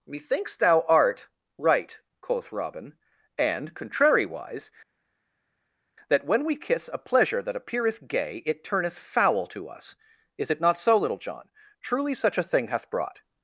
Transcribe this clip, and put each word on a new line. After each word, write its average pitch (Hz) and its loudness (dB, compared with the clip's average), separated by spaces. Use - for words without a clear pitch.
"Methinks 254 -6
thou 170 4
art 135 4
right," 139 0
quoth 101 -4
Robin, 98 -8
"and, 117 -2
contrariwise, 127 -2
that 139 2
when 196 2
we 302 -2
kiss - -4
a 139 -8
pleasure 165 0
that 98 -6
appeareth 220 -4
gay 92 -4
it 151 -4
turneth 175 -4
foul 185 0
to 87 -10
us; - -16
is 143 -4
it 151 -2
not 170 2
so, 226 4
Little 123 0
John? - -12
Truly 277 -2
such - 0
a 175 2
thing 131 0
hath 117 -4
brought - -4